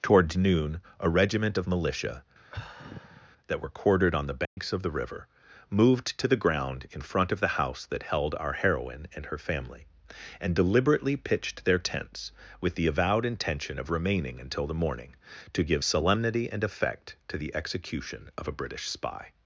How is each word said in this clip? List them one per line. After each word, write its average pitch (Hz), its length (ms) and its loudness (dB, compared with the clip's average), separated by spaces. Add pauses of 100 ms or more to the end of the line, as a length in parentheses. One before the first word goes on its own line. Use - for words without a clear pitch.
Towards 92 340 8
noon, 82 460 2 (180)
a 85 100 2
regiment 101 500 2
of 90 120 -2
militia, 73 560 -2 (1300)
that 78 120 -2
were - 80 -6
quartered 92 460 4
on 71 120 0
the 69 140 -6
banks - 320 -6
of 92 100 -2
the 82 100 -2
river, - 340 -6 (420)
moved 120 500 4
to 131 100 0
the 131 80 4
ground 67 560 -2
in 76 80 -10
front 95 320 0
of 95 80 -2
the - 160 0
house 69 280 -2
that - 200 -6
held 76 320 -2
our 73 160 -4
heroine 69 640 -2
and 76 100 -10
her 76 120 -6
family, - 480 -6 (540)
and 90 140 0
deliberately 131 640 4
pitched - 480 -4
their 92 140 4
tents, - 520 -8 (300)
with 110 160 -2
the 123 100 0
avowed 101 380 2
intention 78 520 -4
of 67 140 -8
remaining 82 480 0
until 69 300 -6
the 80 60 -4
morning, 65 420 -4 (360)
to 87 120 2
give 76 200 2
solemnity 110 680 2
and 101 120 -2
effect - 540 -4 (100)
to - 120 -8
the 76 180 -6
execution - 800 -8
of 73 100 -6
a 73 60 -4
British - 380 -8
spy. - 420 -8 (140)